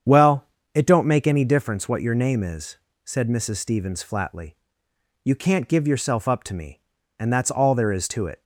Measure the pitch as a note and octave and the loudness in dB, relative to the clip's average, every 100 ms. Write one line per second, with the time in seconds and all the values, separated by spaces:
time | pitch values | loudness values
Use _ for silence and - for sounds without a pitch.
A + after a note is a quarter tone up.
0 | A#2+ C#3+ D3 C#3 _ _ _ D3+ C#3+ F3 | 6 6 6 4 _ _ _ -2 4 4
1 | C3+ D3+ D3+ C#3+ B2+ C#3+ - G2 - A2 | 4 2 2 0 2 0 0 -6 -4 -4
2 | A#2 A#2+ B2+ B2 F2+ D#2+ - - _ _ | 0 0 0 0 -4 -6 -12 -18 _ _
3 | - C3+ A#2 A#2+ A2 G#2 - A2 F#2 F2+ | -8 -4 -2 -2 -4 -6 -2 -2 -2 -8
4 | - G#2+ F#2 E2+ D#2+ _ _ _ _ _ | -6 -6 -6 -8 -14 _ _ _ _ _
5 | _ _ B2+ C3+ F3 F#3+ B2 E3 D3 C3+ | _ _ -2 0 0 0 0 0 0 -2
6 | - A#2 C3 B2 - F#2 D2 - _ _ | -2 -2 -2 -4 -4 -10 -10 -18 _ _
7 | _ _ A2+ B2 B2 - C3+ B2 G#2+ F#2+ | _ _ -2 0 -2 0 2 2 0 -2
8 | - B2 F2 - | -4 -6 -6 -6